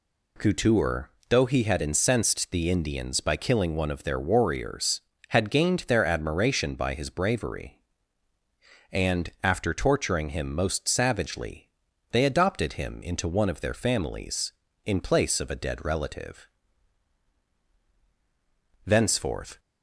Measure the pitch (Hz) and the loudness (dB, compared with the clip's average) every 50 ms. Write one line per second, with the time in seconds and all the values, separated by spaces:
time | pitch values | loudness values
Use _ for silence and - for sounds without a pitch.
0 | _ _ _ _ _ _ _ - - 104 95 - - 113 113 98 76 62 62 62 | _ _ _ _ _ _ _ 2 2 2 2 4 4 4 4 4 2 0 -2 -4
1 | - - _ _ _ _ 117 123 131 123 143 131 107 107 92 87 80 73 76 - | -6 -10 _ _ _ _ 4 4 4 4 2 0 2 2 0 0 0 0 0 2
2 | - - 127 120 101 - - - - _ - 87 82 85 92 90 78 76 71 65 | 2 4 2 4 2 0 0 -2 -4 _ -2 0 2 2 2 2 0 -2 -4 -4
3 | 62 64 65 - - 80 78 76 - - 127 110 92 82 78 78 78 73 71 69 | -6 -4 -6 -2 0 0 -2 0 0 0 2 2 2 0 0 -2 -2 -2 -4 -4
4 | - 78 69 64 67 78 104 123 117 87 71 64 57 50 50 - - - - - | -4 -4 -4 -2 0 2 4 4 4 4 0 -2 -4 -8 -8 -4 -4 -4 -4 -4
5 | _ _ _ _ - _ - 123 107 104 - 139 165 180 180 175 - - 120 113 | _ _ _ _ -10 _ 0 0 2 2 0 2 2 2 0 -2 0 2 2 2
6 | 95 85 85 80 78 78 78 85 107 135 135 - - 73 67 65 64 67 67 73 | 4 2 0 0 0 -2 0 2 0 0 0 0 -2 -4 -4 -4 -4 -4 -4 -4
7 | 73 65 _ 82 90 104 120 107 - 64 53 50 50 - _ _ _ _ _ _ | -8 -8 _ -2 0 0 0 -2 -4 -8 -8 -8 -12 -14 _ _ _ _ _ _
8 | _ _ _ _ _ _ _ _ _ _ _ _ _ - - - _ _ - 98 | _ _ _ _ _ _ _ _ _ _ _ _ _ -20 -20 -20 _ _ 0 2
9 | 95 92 90 87 82 - - _ - 92 92 - - 85 80 - - - - 139 | 2 2 2 0 -2 -4 -6 _ 0 2 2 2 0 -4 -2 2 2 2 2 2
10 | - - 95 80 76 73 73 85 71 67 71 82 95 92 - - _ - - - | 0 -2 -2 -2 -2 -4 -4 -4 -4 -2 0 0 0 0 0 -2 _ -2 0 2
11 | 123 127 117 92 76 - - - 60 57 - - _ _ _ _ _ _ _ _ | 2 2 0 -2 -4 -6 -6 -8 -8 -10 -10 -16 _ _ _ _ _ _ _ _
12 | _ _ - 117 135 143 127 170 180 196 - - 85 71 - - 69 58 57 57 | _ _ 2 2 2 4 4 4 2 2 2 -2 -4 -4 -4 -6 -8 -8 -8 -10
13 | - 85 87 - - 85 82 101 107 95 82 - - 64 - - - 120 127 110 | -6 -6 -4 -4 -4 0 0 2 0 0 -2 -2 -4 -6 -6 -2 -2 0 0 0
14 | 80 65 52 55 - - - - - - _ _ _ _ _ _ _ 107 101 87 | -2 -4 -6 -8 -8 -8 -6 -6 -6 -6 _ _ _ _ _ _ _ -2 -2 -2
15 | - - 165 160 90 - - - 73 62 65 64 - 65 62 - - 78 80 80 | 0 2 2 2 2 2 0 -4 -2 -4 -6 -6 -4 -6 -6 -4 -2 -2 -2 -2
16 | 73 - - - 50 50 - - - _ _ _ _ _ _ _ _ _ _ _ | -2 -6 -8 -10 -12 -12 -14 -18 -20 _ _ _ _ _ _ _ _ _ _ _
17 | _ _ _ _ _ _ _ _ _ _ _ _ _ _ _ _ _ _ _ _ | _ _ _ _ _ _ _ _ _ _ _ _ _ _ _ _ _ _ _ _
18 | _ _ _ _ _ _ _ _ _ _ _ _ _ _ _ _ - 95 104 113 | _ _ _ _ _ _ _ _ _ _ _ _ _ _ _ _ 0 2 4 4
19 | 113 92 - - - 67 57 50 - - - _ _ _ _ _ | 4 4 0 -2 -2 -4 -6 -6 -10 -14 -18 _ _ _ _ _